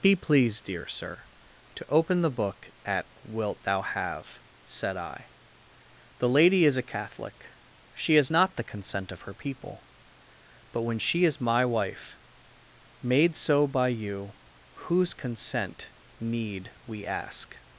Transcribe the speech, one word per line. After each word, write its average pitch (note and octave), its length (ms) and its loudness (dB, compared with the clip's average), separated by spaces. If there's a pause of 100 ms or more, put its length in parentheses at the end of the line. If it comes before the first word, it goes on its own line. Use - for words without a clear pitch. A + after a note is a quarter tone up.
"Be G3 140 6
pleased, C3 500 2
dear F2 220 -6
sir, - 320 -8 (560)
to - 120 -10
open E3 340 2
the D#3+ 100 2
book A2 400 -4 (140)
at F#2+ 200 -2 (180)
'Wilt G#2+ 400 -4
thou G2 180 0
have,'" F2+ 600 -6 (240)
said F#2+ 320 -4
I. E2+ 300 -8 (920)
"The B2 100 2
lady E3+ 360 6
is C#3 100 6
a B2+ 80 0
Catholic; - 640 -8 (480)
she - 220 2
has D3 160 4
not F3 260 2
the A#2 80 -4
consent G2 480 -6
of F#2 100 -10
her G2+ 120 -10
people; - 500 -8 (880)
but A#2 120 0
when A#2 160 0
she E3+ 260 2
is D#3 160 0
my A#2+ 240 2
wife, A2+ 520 -2 (840)
made C#3+ 320 4
so D3 320 4
by C3 220 2
you, G2+ 440 -4 (400)
whose F3 400 0
consent - 760 -4 (300)
need A2+ 520 -4 (160)
we G#2+ 180 -6
ask? F2 540 -6 (200)